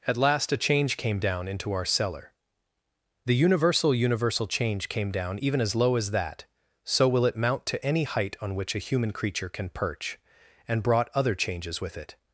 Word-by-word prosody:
At 125 -1 +1
last 140 +2 +3
a 140 - +2
change 145 -5 +2
came 110 -4 -2
down 95 -2 -2
into 95 +1 -5
our 95 -2 -2
cellar. - - 0 0.9
The 125 - +3
universal 165 0 +5
universal 120 -2 +1
change 105 -2 -1
came 105 -3 -3
down 95 0 -4
even 140 0 +1
as 110 -4 0
low 125 +1 +3
as 105 -3 -1
that, 105 -6 -3 0.4
so 130 - +4
will 125 -1 +3
it 125 - +2
mount 120 +4 0
to - - -3
any 155 +2 +1
height 105 -8 -3
on 100 -2 -6
which 95 +2 -3
a 100 - -4
human 120 -5 0
creature 100 -3 -4
can 95 0 -7
perch, - - -5 0.5
and 115 -2 -1
brought 120 +1 +3
other 135 -4 +2
changes 85 -3 -3
with - - -8
it. - - -12
115 Hz, 195 wpm, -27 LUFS, 100-130 Hz, 0.9 s, universal